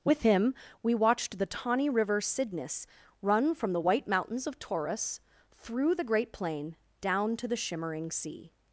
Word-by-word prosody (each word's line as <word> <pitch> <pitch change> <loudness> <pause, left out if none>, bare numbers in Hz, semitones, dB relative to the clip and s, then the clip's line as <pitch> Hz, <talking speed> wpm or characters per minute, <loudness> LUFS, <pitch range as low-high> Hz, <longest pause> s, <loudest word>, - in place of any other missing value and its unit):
With 300 +1 +4
him 220 +3 +6 0.3
we 235 0 +3
watched 230 -1 +3
the 195 - +1
tawny 255 +6 0
river 215 -5 +2
Cydnus 210 -6 -2 0.4
run 215 +10 +4
from 225 - -2
the 170 - +1
white 185 +10 +2
mountains 215 +7 0
of 290 - -5
Taurus - - -3 0.4
through 270 +9 0
the 350 - -3
great 225 0 +1
plain 160 -3 -5 0.2
down 200 +4 +1
to 245 - -5
the 240 0 -1
shimmering 165 -5 -4
sea. 160 +1 -6
220 Hz, 165 wpm, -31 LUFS, 185-245 Hz, 0.4 s, him